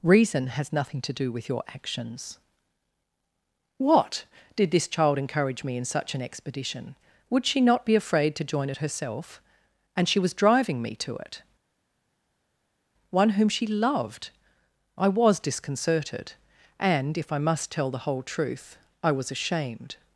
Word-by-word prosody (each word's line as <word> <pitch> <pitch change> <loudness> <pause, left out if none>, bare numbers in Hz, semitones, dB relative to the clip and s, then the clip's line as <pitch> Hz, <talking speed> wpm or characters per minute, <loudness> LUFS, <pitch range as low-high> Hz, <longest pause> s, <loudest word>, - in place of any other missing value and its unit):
Reason 175 - +6
has 135 +4 -5
nothing 145 -1 -2
to 140 - -4
do 130 0 -3
with 120 -1 -8
your - - -3
actions. 120 -1 -8 1.4
What! 295 +4 +4 0.3
did 205 -3 +2
this 175 -3 +3
child 150 -3 +3
encourage 140 -2 -2
me 130 -3 -4
in 125 - -5
such 125 - -3
an 130 - -5
expedition! 135 +2 -8 0.3
Would 255 +1 +2
she 275 -1 +3
not 245 0 +5
be 220 - +3
afraid 155 -8 +3
to 160 - -3
join 140 -2 -3
it 135 - -6
herself? 150 -1 -6 0.6
And 180 -1 +3
she 200 - +4
was 185 -2 +1
driving 205 - +4
me 115 -2 -6
to - - -5
it, - - -13 1.7
one 195 +4 +5
whom 215 0 +4
she 235 - 0
loved! 225 +6 -1 0.7
I 195 - +3
was 215 -2 +5
disconcerted, 145 +2 -3 0.5
and, 160 -4 +1
if 155 -1 -6
I 150 - -1
must 160 +2 0
tell 140 -5 -2
the 130 0 -8
whole 135 -3 -2
truth, - - -6 0.2
I 160 - +4
was 135 -2 -2
ashamed. 135 -4 -4
155 Hz, 155 wpm, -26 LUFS, 135-200 Hz, 1.7 s, Reason